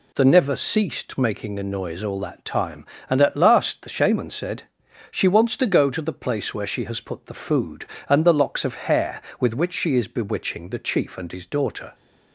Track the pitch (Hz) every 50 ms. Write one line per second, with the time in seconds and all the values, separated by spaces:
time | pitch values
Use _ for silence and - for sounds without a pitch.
0 | _ _ _ - 135 131 156 180 143 139 131 - - - - 214 214 151 - -
1 | - - - - 127 113 101 - - 104 101 101 98 101 98 98 92 85 85 92
2 | 107 104 98 98 95 85 - - _ - - - 92 82 73 73 - - - -
3 | - - 135 131 143 139 - 147 160 208 240 - 233 - - _ - - - -
4 | 147 175 226 120 95 80 - - - 95 110 117 - _ _ _ _ _ _ -
5 | - - - - - 185 180 214 233 233 - - 262 208 180 160 143 139 123 165
6 | 147 160 143 _ - 135 117 107 - - - 107 104 - - - 110 - 117 -
7 | _ - 123 - _ - - - - - 156 139 104 80 78 - - - - -
8 | - - 143 151 160 170 160 147 139 - _ - - 131 - - - - 156 127
9 | 98 76 - - - - - _ 131 120 110 127 165 180 - - - 165 135 127
10 | 110 - _ 120 107 101 113 - - - - - 85 92 113 113 - - - 160
11 | - - - - 90 82 - 92 87 _ - 147 143 110 - - - - - _
12 | _ _ _ _ _ _